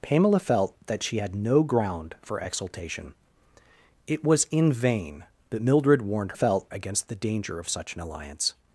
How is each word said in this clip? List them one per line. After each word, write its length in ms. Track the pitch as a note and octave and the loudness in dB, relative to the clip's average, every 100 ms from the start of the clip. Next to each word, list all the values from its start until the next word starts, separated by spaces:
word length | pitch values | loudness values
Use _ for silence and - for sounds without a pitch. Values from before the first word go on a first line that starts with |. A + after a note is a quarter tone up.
Pamela 380 | - D3+ G#3 G3+ | 2 4 4 4
felt 360 | - A2+ F#2+ _ - | 2 2 0 _ -8
that 160 | G#2+ | -6
she 140 | - A2 | -4 -4
had 180 | G2+ | -4
no 280 | G2 G#2+ C#3 | -4 2 2
ground 520 | D#3 A#2+ G#2 E2+ D#2+ - | 4 2 0 -4 -10 -16
for 200 | - G#2+ | -10 -8
exultation. 720 | F#2 - F#2 - E2+ - - _ _ _ _ _ _ _ _ _ - | -6 -8 -10 -10 -12 -12 -14 _ _ _ _ _ _ _ _ _ -6
It 160 | D#3 | -2
was 240 | D3+ D#3 - | 2 2 4
in 240 | D#3 D#3+ | 4 2
vain 520 | A#2+ B2 A2+ D#2 D2 - _ _ | 4 2 0 -4 -14 -20 _ _
that 100 | A2 | -2
Mildred 440 | A#2+ D3 C#3 C#3+ | 4 4 6 4
warned 300 | G2+ G#2+ G2 | 4 -4 -4
felt 360 | - A#2+ F#2+ - | 0 2 2 -2
against 360 | G2 G2 G2+ - | -10 -6 -6 -6
the 80 | G2+ | -6
danger 420 | A2 G#2+ F#2+ E2+ | -2 -2 -4 -8
of 100 | E2+ | -6
such 260 | F2 E2+ | -8 -8
an 60 | F2 | -10
alliance. 540 | E2 D2+ D2 C#2+ - - _ | -10 -10 -12 -4 -6 -6 _